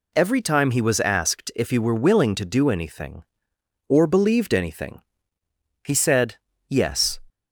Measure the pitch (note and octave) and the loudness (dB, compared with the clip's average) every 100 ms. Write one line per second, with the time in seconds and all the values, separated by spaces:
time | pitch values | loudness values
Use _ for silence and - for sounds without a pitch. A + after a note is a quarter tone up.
0 | _ - F#3 C4 - D3 C3+ B2 A2 G#2+ | _ -2 0 0 2 2 2 2 0 0
1 | - G2 E2 - - - A#2+ B2 A2+ A2+ | 0 0 -2 -6 -10 -6 -2 -2 0 0
2 | C#3+ A3 B2 G2 F#2 A#2 C#3+ F#2 D#2+ - | 2 2 2 -2 -2 0 0 -2 -6 -10
3 | C#2 E2 - _ _ _ _ _ _ C#3+ | -14 -14 -20 _ _ _ _ _ _ 2
4 | D#3+ F#3+ G#3 A#3 G3+ G2 E2+ - C#2 - | 4 2 2 0 0 -2 -2 -8 -12 -12
5 | _ _ _ _ _ _ _ _ - C#3+ | _ _ _ _ _ _ _ _ -6 -2
6 | - C3 A#2+ - _ _ _ C3+ D#2+ C2+ | 2 2 0 -6 _ _ _ -2 0 -2
7 | - - - _ _ | -6 -6 -18 _ _